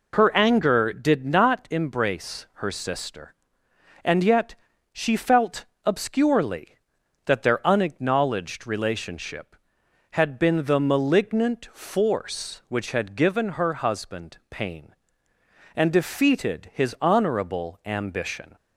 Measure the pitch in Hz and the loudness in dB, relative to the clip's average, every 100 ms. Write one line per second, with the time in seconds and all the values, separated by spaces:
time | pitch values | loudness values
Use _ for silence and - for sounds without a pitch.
0 | _ - 214 190 220 240 156 120 110 113 | _ 4 4 4 4 4 4 4 2 -2
1 | 143 147 131 165 240 254 - 165 156 120 | 0 0 2 2 4 0 -4 -4 -2 -2
2 | 110 87 - - - - 101 - - 87 | -2 -2 -8 -16 -18 -8 -6 -6 -8 -8
3 | - 78 76 _ _ _ _ _ _ - | -10 -16 -20 _ _ _ _ _ _ -6
4 | - 175 185 233 220 - _ _ _ - | 0 2 4 2 0 -16 _ _ _ -6
5 | - 220 - 247 220 - - _ - 196 | -2 -2 4 2 2 -8 -18 _ -4 -2
6 | - - 294 262 127 87 - _ _ _ | -6 0 2 2 0 -6 -10 _ _ _
7 | _ _ - 135 123 117 165 202 180 - | _ _ -2 2 2 2 2 2 2 -2
8 | 131 135 143 104 87 - 117 107 110 110 | 0 2 2 -2 -6 -14 -6 -2 -2 -2
9 | - 85 - 76 - _ _ _ _ _ | -8 -12 -12 -14 -16 _ _ _ _ _
10 | _ - 156 127 165 165 143 143 143 139 | _ -2 0 2 2 2 2 2 2 2
11 | 139 180 208 220 233 233 - - - 190 | 4 2 2 -2 0 -2 -12 -20 -8 -2
12 | 214 190 - - - - _ 120 - 120 | 0 0 -4 -12 -12 -16 _ -6 -2 -4
13 | 101 101 170 196 214 156 170 151 120 107 | -4 0 0 2 -4 -2 -4 0 -2 -2
14 | - 90 82 - _ - 101 80 73 _ | -8 -14 -14 -20 _ -8 -8 -8 -18 _
15 | _ _ _ _ _ _ - - 160 175 | _ _ _ _ _ _ -12 -2 2 2
16 | - - 285 269 120 80 - - 131 - | 0 0 2 2 -2 -6 -12 -4 -4 0
17 | 160 214 196 113 90 90 85 90 104 104 | 2 4 2 -2 -2 -6 -6 -10 -6 -6
18 | 101 90 85 - - - _ | -4 -6 -6 -10 -16 -20 _